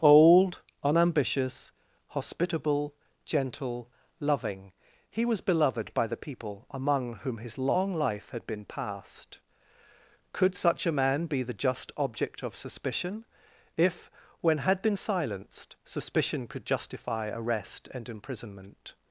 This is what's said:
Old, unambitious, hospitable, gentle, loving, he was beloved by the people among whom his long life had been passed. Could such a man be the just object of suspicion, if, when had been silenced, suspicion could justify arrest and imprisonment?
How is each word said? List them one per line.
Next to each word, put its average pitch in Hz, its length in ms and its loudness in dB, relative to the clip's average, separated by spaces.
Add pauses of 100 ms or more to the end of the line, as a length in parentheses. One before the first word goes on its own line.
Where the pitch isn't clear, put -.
Old, 165 600 8 (220)
unambitious, 143 840 0 (380)
hospitable, 147 880 -2 (280)
gentle, 127 640 -2 (320)
loving, 110 520 -2 (400)
he 233 140 0
was 233 160 0
beloved 151 520 2
by 117 140 2
the 107 100 -2
people 107 540 -8
among 131 500 -2
whom 123 160 -4
his 113 220 -8
long 180 340 0
life 123 380 -2
had 123 160 -8
been 107 180 -6
passed. - 720 -10 (920)
Could 185 240 2
such - 320 2
a 165 60 0
man 139 320 2
be 135 180 -2
the 117 120 -4
just - 420 -2
object 135 460 -4
of 120 120 -6
suspicion, 180 680 -6 (520)
if, - 320 2 (320)
when 160 180 2
had 185 220 0
been 214 140 2
silenced, 139 840 -4 (100)
suspicion 143 600 -2
could - 200 -10
justify 113 680 -2
arrest 113 640 -4
and 120 120 -6
imprisonment? 104 840 -10 (180)